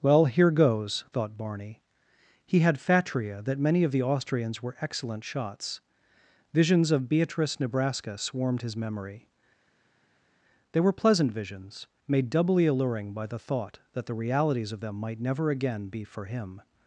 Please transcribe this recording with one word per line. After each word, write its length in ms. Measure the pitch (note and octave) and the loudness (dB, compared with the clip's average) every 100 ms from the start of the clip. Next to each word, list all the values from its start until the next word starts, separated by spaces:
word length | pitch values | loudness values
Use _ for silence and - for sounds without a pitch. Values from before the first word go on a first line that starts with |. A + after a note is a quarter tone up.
"Well, 220 | C#3 D3+ | 8 6
here 240 | D3+ C#3 F3 | 6 6 4
goes," 540 | D#3 C#3+ A2 G#2 - - | 6 4 4 -2 -8 -6
thought 240 | B2+ G#2+ G#2+ | -4 -4 -6
Barney. 420 | A2 G#2 G#2 A2+ _ _ _ _ _ _ | -8 -8 -12 -16 _ _ _ _ _ _
He 180 | _ F3+ | _ 4
had 180 | E3 C#3+ | 4 2
fatria 640 | - F3+ F3+ C3 G#2 G2+ | 2 2 2 -4 -6 -6
that 160 | G#2+ C3+ | -4 0
many 240 | D3 F3 | 2 4
of 80 | E3+ | 2
the 100 | C3 | 2
Austrians 640 | B2+ C#3 - B2+ A2+ A2 | 0 -2 0 -4 -2 -6
were 120 | B2 - | -8 -8
excellent 420 | D#3+ - A#2+ G#2+ | -8 -8 -8 -8
shots. 600 | - C#3 G#2+ G2+ - - _ _ _ _ _ _ _ | -8 -8 -8 -8 -12 -12 _ _ _ _ _ _ _
Visions 360 | D3+ E3 F3+ D#3 | 2 4 4 4
of 180 | D3 B2 | 2 2
Beatrice, 520 | D#3 E3 - D#3 - | 0 0 -2 -4 -2
Nebraska, 560 | C3 C3 C3+ B2+ - | -2 0 0 -4 -10
swarmed 460 | G2+ - C3 B2+ B2 | -8 -8 -4 -2 -2
his 160 | A#2 A2 | -4 -6
memory. 500 | A2+ G#2+ G2 G#2 _ _ _ _ _ _ _ _ _ _ _ _ _ _ _ | -6 -6 -8 -14 _ _ _ _ _ _ _ _ _ _ _ _ _ _ _
They 80 | D#3+ | 2
were 120 | F#3 | 2
pleasant 400 | F#3 A3 F#3+ C3+ | 4 4 4 2
visions, 540 | G#2 G2 G2 G2 - - _ - | 0 -8 -10 -14 -18 -20 _ -2
made 200 | C#3 B2 | 0 2
doubly 380 | D#3 F3 F#3 E3 | 0 2 4 2
alluring 480 | C3 C3 A2+ G2+ | 2 0 -2 -6
by 140 | G#2 G#2+ | -8 -8
the 100 | A#2+ | -8
thought 400 | - C3 G2 - _ | -4 -6 -6 -14 _
that 160 | C3 A#2 | -10 -6
the 60 | |
realities 580 | A2+ A2+ C3+ D#3 B2 G#2+ | -6 -2 0 2 0 -4
of 100 | G#2+ | -6
them 160 | A2 G2+ | -8 -6
might 240 | A2 A2 | -8 -4
never 300 | A#2+ C3+ D#3 | -4 -2 -2
again 380 | C#3 C3 G#2+ G2+ | -2 -2 -4 -8
be 160 | A2 | -10
for 200 | G#2 - | -10 -12
him. 380 | G2 A#2+ G2 F#2+ _ _ | -8 -8 -8 -12 _ _